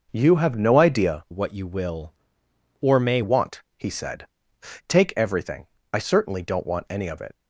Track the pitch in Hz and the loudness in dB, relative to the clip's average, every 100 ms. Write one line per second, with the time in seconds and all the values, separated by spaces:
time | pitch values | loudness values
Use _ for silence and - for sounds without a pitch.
0 | _ 110 139 175 160 113 107 135 170 123 | _ 0 2 4 2 2 4 6 6 4
1 | 90 76 - 87 98 101 92 92 90 80 | 0 -2 -10 -6 -6 -6 -8 -6 -6 -6
2 | 78 _ _ _ _ _ _ _ 135 135 | -12 _ _ _ _ _ _ _ 2 4
3 | 123 123 104 127 - - _ _ 104 - | 4 0 2 0 0 -10 _ _ -10 -8
4 | 67 - - _ _ _ - - - 170 | -10 -12 -16 _ _ _ -20 -20 2 2
5 | 196 - 110 92 - 69 - _ _ 107 | 2 0 -2 -2 -4 -12 -16 _ _ -6
6 | - 143 - 95 87 92 - 87 - 98 | 0 0 0 -8 -4 -6 -4 -6 -6 -8
7 | 92 80 52 - | -6 -8 -14 -16